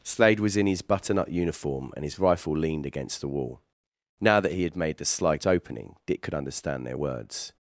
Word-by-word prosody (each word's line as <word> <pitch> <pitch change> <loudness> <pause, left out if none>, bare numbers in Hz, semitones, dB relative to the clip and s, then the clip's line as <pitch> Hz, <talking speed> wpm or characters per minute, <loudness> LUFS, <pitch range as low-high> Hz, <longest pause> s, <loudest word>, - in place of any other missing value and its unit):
Slade 110 -2 +5
was 105 -1 +1
in 100 -1 +4
his 95 -2 +1
butternut 100 -2 0
uniform, 75 -6 -3
and 65 - -8
his 75 +2 -7
rifle 85 -4 +3
leaned 80 -2 -1
against 70 - -5
the - - -4
wall. 65 -3 -5 0.6
Now 105 -1 +7
that 100 - 0
he 90 +1 -1
had 85 -1 -3
made 80 -3 -2
the - - -10
slight - - +3
opening - - -1
Dick - - -2
could - - -7
understand 70 -2 -4
their 65 +1 -7
words. 70 -2 -5
80 Hz, 200 wpm, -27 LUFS, 70-95 Hz, 0.6 s, Now